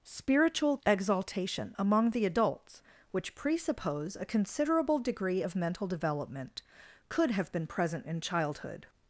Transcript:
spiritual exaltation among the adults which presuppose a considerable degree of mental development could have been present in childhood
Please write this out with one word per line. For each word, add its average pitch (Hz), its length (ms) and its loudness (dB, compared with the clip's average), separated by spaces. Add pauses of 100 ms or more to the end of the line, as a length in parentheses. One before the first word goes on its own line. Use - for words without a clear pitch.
spiritual 294 800 2
exaltation 196 920 0
among 214 320 4
the 226 160 0
adults 180 560 0 (300)
which - 220 -4
presuppose 196 840 -2
a - 100 -6
considerable 302 720 2
degree 190 440 0
of 175 140 -4
mental 180 300 -2
development 147 760 -4 (460)
could 330 220 2
have 190 220 0
been 165 140 -2
present 165 400 -2
in 165 140 -4
childhood 151 680 -4 (240)